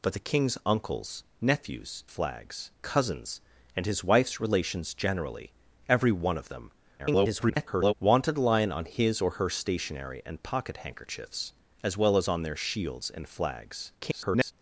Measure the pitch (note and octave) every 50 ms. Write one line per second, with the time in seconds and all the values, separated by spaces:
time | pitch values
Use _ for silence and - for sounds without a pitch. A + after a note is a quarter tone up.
0 | - G2 - - _ - - D3 C#3 B2+ - - _ G2 G#2+ G#2+ - - D2 G#1+
1 | G#1 - - - - _ _ _ A2+ B2+ C#3+ D3 - - C2 A1+ - - - -
2 | - - - - E2 C#2+ B1 A#1 G#1+ - - - - - _ _ - - - D3
3 | B2+ A2 D#2+ B1 A#1 - - - _ _ _ _ _ _ - F#2+ F2+ G#2 G2+ -
4 | - F2+ G#2 B2 C3 - - - A2+ A2 G#2 F#2+ E2+ - - F2+ E2 - - -
5 | - G2 F#2+ F2+ D#2 C2+ A#1 A1+ - - _ _ _ _ _ _ - - B2+ A#2+
6 | B2+ A#2+ G#2 F2 E2+ F2+ E2+ D#2 C2+ - C2+ B1 A#1 - _ _ _ _ _ -
7 | - - D3 G2 G2 A2 G2+ - A#2 A2+ - D3 - - - F#2 F#2 G2+ G#2 _
8 | F#2+ G2+ A#2 C3 C3 D#3+ D3+ D3 B2+ A#2+ A2+ A2 G#2+ G2+ D2 D2+ E2+ - - -
9 | A#2 A2 A2 - F#2+ F2+ - - F#2+ E2+ - - - - F#2 E2 - - D#2+ C2+
10 | C2+ C2 C2 C2 - - E2 - - - B2+ C3 - - - - - C#2+ - -
11 | - - - - A#1 - - - - - _ _ _ _ _ _ - G#2 F2+ G2+
12 | G#2+ G#2 G2+ G2 F2 - F2 E2 E2 D#2 D2+ - - - - G#2+ F2+ D2 B1+ B1
13 | - - - E2 D2+ - - - E2+ D2 B1+ A#1 A1 A1+ - - - - _ _
14 | - - - - - G#2 F#2 A#2 - - _ _